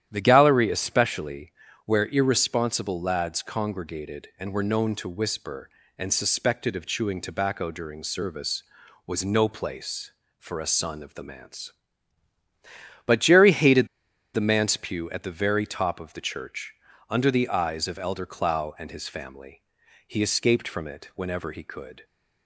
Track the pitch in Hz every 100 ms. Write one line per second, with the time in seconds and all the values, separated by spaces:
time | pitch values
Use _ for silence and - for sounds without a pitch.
0 | _ 104 101 131 147 131 110 87 - 127
1 | 120 - 76 71 78 _ - - - 107
2 | 104 139 131 123 - 120 117 - 101 87
3 | 90 90 85 - - 113 104 95 80 80
4 | 76 73 - _ 95 101 101 110 110 104
5 | 92 87 110 - 76 69 - _ _ -
6 | 92 - 101 - 123 117 120 92 - -
7 | 107 92 - 85 98 - 87 80 80 78
8 | 78 - 92 78 - - _ - - _
9 | - 87 95 110 110 - 87 65 - -
10 | - _ _ _ - 85 78 - 82 76
11 | 73 - 69 65 64 - - _ _ _
12 | _ _ _ _ _ _ - - - -
13 | - 117 - 180 202 151 147 131 120 _
14 | _ _ _ 110 107 107 107 - - 87
15 | 82 95 95 82 101 104 104 - 92 87
16 | 82 - - 69 65 - - _ _ -
17 | _ 117 135 127 123 95 82 80 92 90
18 | 92 92 92 - 87 80 78 - 80 85
19 | - 82 67 67 67 - _ _ _ _
20 | _ 104 104 - 120 117 - - 76 71
21 | - - 90 90 80 80 80 - 67 65
22 | - _ _ _